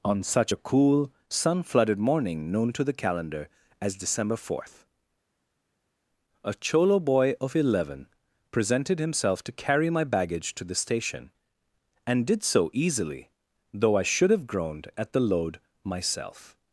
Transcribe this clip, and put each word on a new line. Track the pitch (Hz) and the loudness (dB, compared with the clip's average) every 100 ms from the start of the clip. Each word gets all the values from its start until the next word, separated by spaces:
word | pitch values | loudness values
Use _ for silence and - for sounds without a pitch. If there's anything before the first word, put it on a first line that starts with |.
On | 101 101 | 0 -2
such | 92 127 110 | 2 2 2
a | - | -2
cool, | - 131 139 143 139 _ _ | 2 4 6 4 0 _ _
sun | - 165 180 | -2 0 0
flooded | 170 123 110 101 | 2 2 4 2
morning, | 113 156 104 80 78 | 2 2 0 -4 -2
known | 104 120 | 0 0
to | 120 | 0
the | 139 | -4
calendar | 131 101 87 80 76 73 _ _ _ | -2 -2 -2 -4 -8 -10 _ _ _
as | 101 95 | -6 -4
December | 95 - 107 113 | -6 -4 -2 -4
fourth, | - 69 - - _ _ _ _ _ _ _ _ _ _ _ _ _ _ _ _ | -6 -8 -8 -20 _ _ _ _ _ _ _ _ _ _ _ _ _ _ _ _
a | 104 | -10
cholo | - - 160 185 202 | -8 0 4 4 4
boy | 147 131 131 - | 4 4 4 0
of | 135 | -2
eleven | 160 139 98 73 69 67 _ _ _ _ | 2 2 2 0 -8 -16 _ _ _ _
presented | 123 104 123 143 180 | -2 2 0 0 -2
himself | 160 156 101 95 | -2 0 0 0
to | - | -4
carry | - - 143 165 | -8 0 0 2
my | 165 | 0
baggage | 147 104 87 85 - | 0 0 0 -4 -6
to | - | -10
the | 90 | -6
station, | 90 - 117 - 64 - _ _ _ _ _ _ _ | -6 -2 -4 -4 -10 -16 _ _ _ _ _ _ _
and | - 123 120 | -2 0 2
did | 220 | 0
so | - 113 85 | 2 2 2
easily, | 123 175 131 80 69 - _ _ _ _ | 0 -2 -2 -4 -6 -14 _ _ _ _
though | 101 110 101 | 0 2 2
I | |
should | 90 - 185 | 0 0 2
have | 214 131 | 2 0
groaned | 98 82 78 - - | -6 -6 -8 -12 -10
at | 107 | -4
the | 131 | 0
load | 117 87 82 78 _ _ | 2 0 -2 -8 _ _
myself. | 98 90 - - - - - _ _ | -8 -6 -6 -6 -10 -16 -20 _ _